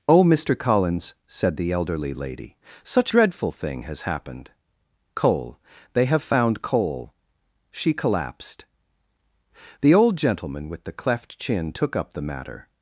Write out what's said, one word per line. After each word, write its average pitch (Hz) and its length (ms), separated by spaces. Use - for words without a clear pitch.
"Oh, 175 160
Mister 156 320
Collins," 92 580
said 85 300
the 87 140
elderly 80 440
lady, 64 420
"such - 280
dreadful 208 400
thing 67 340
has 76 180
happened 67 500
coal 71 420
they 123 120
have 151 160
found 117 400
coal." 73 500
She - 200
collapsed. 92 720
The 147 140
old 220 200
gentleman 78 540
with 82 140
the 85 80
cleft - 480
chin 85 320
took - 260
up 85 200
the 76 60
matter. 67 460